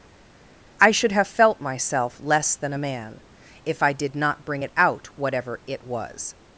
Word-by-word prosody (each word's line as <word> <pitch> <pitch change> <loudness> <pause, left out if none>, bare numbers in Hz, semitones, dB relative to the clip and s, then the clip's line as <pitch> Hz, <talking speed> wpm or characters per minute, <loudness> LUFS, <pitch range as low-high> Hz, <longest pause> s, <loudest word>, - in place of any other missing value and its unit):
I 200 +2 +10
should 225 0 +2
have 200 -1 +3
felt 220 +1 +4
myself 130 -2 -3
less 150 +1 +2
than 145 -1 -6
a 140 - -5
man, 130 -6 -8 0.4
if 160 0 -5
I 145 -1 +5
did 145 0 -6
not 150 0 -1
bring 145 -2 -5
it 135 - -7
out, 175 -2 +3
whatever 125 -4 -5
it 135 -2 -8
was. 120 -1 -8
145 Hz, 175 wpm, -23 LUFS, 130-155 Hz, 0.4 s, I